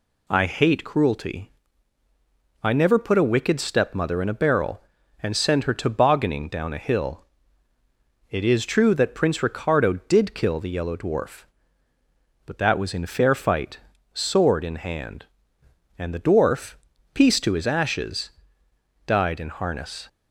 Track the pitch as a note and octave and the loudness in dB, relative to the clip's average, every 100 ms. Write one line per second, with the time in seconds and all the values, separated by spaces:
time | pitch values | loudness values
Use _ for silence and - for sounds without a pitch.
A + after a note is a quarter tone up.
0 | _ _ _ F#2+ F#2 - D#3 D3 - D3+ | _ _ _ -2 0 2 2 2 -2 0
1 | D3 G#2+ - - G2+ _ _ _ _ _ | 0 0 -6 -10 -14 _ _ _ _ _
2 | _ _ _ _ _ _ A2 C3 F3 A#3 | _ _ _ _ _ _ -2 2 4 2
3 | - G3+ C3+ B2 - D3+ - A#2+ G2+ F#2+ | 4 2 4 2 0 -2 0 -2 -2 -2
4 | E2+ F2 F#2+ A2+ D#3 A#2 D#2 - _ _ | -2 -2 -2 0 0 0 -2 -8 _ _
5 | _ _ G#2 G#2 - D3 C3 A#2 B2+ A2+ | _ _ -6 -2 0 0 0 -2 -4 2
6 | B2+ D3+ G#2 C#2+ D2+ E2+ D#2+ D2 - A2+ | 4 4 0 -4 -6 -6 -6 -6 -2 -2
7 | C#2 - _ _ _ _ _ _ _ _ | -2 -8 _ _ _ _ _ _ _ _
8 | _ _ _ G2 G#2+ A#2+ - - A3+ D#3+ | _ _ _ -2 2 2 2 2 4 4
9 | A#2+ - D#3+ D#3 B2+ - - D#3 G#2+ F2+ | 0 2 -2 0 -4 -2 0 2 2 0
10 | _ G3 G3+ - G#2 D#2+ F#2 F2 E2+ E2+ | _ 2 2 -2 -2 -2 -4 -4 -4 -6
11 | F2+ D2+ - - _ _ _ _ _ _ | -4 -6 -6 -16 _ _ _ _ _ _
12 | _ _ _ _ - - G2+ F#2 G2 F2+ | _ _ _ _ -18 0 0 2 -2 -6
13 | E2+ - B2+ C3+ - E2 B1+ - - _ | -6 0 2 2 0 -2 -4 -14 -20 _
14 | _ - - F#3+ E3 F2 E2 E2 F2 D#2+ | _ -10 0 4 4 2 -2 -8 -8 -8
15 | A#1+ G1+ - _ _ _ _ _ _ - | -10 -14 -20 _ _ _ _ _ _ -10
16 | F2 E2+ D3+ G#3 A#2+ A#2+ - - _ _ | -8 -4 2 4 4 0 -8 -20 _ _
17 | _ - C4+ - A2+ F2+ G#2+ D#3 D#3 - | _ 2 4 4 0 0 0 -2 -2 -4
18 | A1 - - _ _ _ _ _ _ _ | -6 -8 -12 _ _ _ _ _ _ _
19 | - G#2 F2+ E2 D#2+ - F2+ D2 - - | -2 0 0 -4 -10 -6 -6 -6 -10 -14
20 | - _ _ | -18 _ _